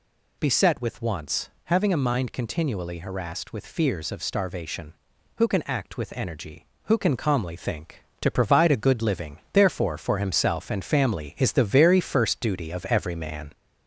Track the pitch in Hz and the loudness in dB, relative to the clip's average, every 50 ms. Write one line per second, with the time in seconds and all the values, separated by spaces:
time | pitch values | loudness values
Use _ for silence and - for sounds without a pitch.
0 | _ _ _ _ _ _ _ _ 165 143 - - 196 175 151 - 123 113 - - | _ _ _ _ _ _ _ _ -2 0 2 4 4 2 2 2 -2 -4 -4 -2
1 | 113 117 101 82 76 - - - - - _ _ _ - 175 185 196 208 185 147 | -2 -2 -2 -2 -4 -6 -6 -6 -6 -10 _ _ _ 0 2 2 2 2 2 2
2 | 131 123 120 127 131 117 - - 120 - - 175 160 147 110 92 87 85 87 85 | 2 0 0 0 -2 -2 -4 -4 -4 -2 -2 -2 -2 0 -2 -2 -4 -4 -6 -6
3 | 82 101 95 95 87 82 82 - - - - 104 - - - - 160 139 98 80 | -6 -6 -6 -4 -6 -6 -8 -8 -10 -8 -10 -10 -10 -8 -4 0 0 0 0 -2
4 | 76 - 107 87 - - - 110 95 90 90 90 82 78 - - 80 76 - _ | -4 -6 -8 -6 -8 -4 -2 -2 -2 -2 -4 -6 -6 -6 -8 -8 -10 -12 -16 _
5 | _ _ _ _ _ _ _ - 226 220 - 170 - - 135 107 92 _ - - | _ _ _ _ _ _ _ 0 0 2 2 -2 -2 -2 -6 -6 -6 _ -6 -6
6 | 110 - - 127 113 90 82 78 - 78 78 - _ _ _ _ _ - 220 220 | -6 -6 -4 -6 -6 -6 -6 -8 -10 -12 -14 -16 _ _ _ _ _ 2 2 4
7 | - 170 131 - - 151 147 127 98 85 85 - - - 85 76 80 - - - | 4 0 0 2 2 2 2 2 0 -4 -8 -6 -6 -6 -6 -6 -10 -16 -20 -20
8 | _ _ _ _ - 131 - - 117 - 143 147 170 165 143 110 - 131 131 110 | _ _ _ _ -4 0 2 2 4 4 4 4 6 4 2 2 2 0 0 2
9 | 113 107 95 80 82 76 73 - _ _ - 202 208 180 - - 107 87 78 78 | 0 -2 -2 -2 -6 -10 -10 -16 _ _ 4 4 4 4 4 2 -2 0 0 -2
10 | - - 107 95 101 95 87 - - 107 85 80 - - 113 98 - - - 143 | -2 -2 0 0 0 0 0 0 0 0 -2 -2 -4 -4 -6 -6 -2 0 0 2
11 | 139 123 101 82 76 76 - - 135 113 - 143 120 98 117 135 160 175 185 190 | 2 2 0 -2 -6 -8 -2 0 0 2 2 2 2 4 6 6 6 6 6 4
12 | - - - 139 113 - - _ - 113 95 82 82 78 85 90 - - 117 101 | 2 0 0 0 0 0 -2 _ -2 -2 -2 -2 -4 -6 -6 -6 -2 0 0 0
13 | - 90 87 82 80 78 78 73 73 71 - _ _ _ _ _ _ | 0 -2 -4 -4 -4 -6 -6 -8 -10 -12 -14 _ _ _ _ _ _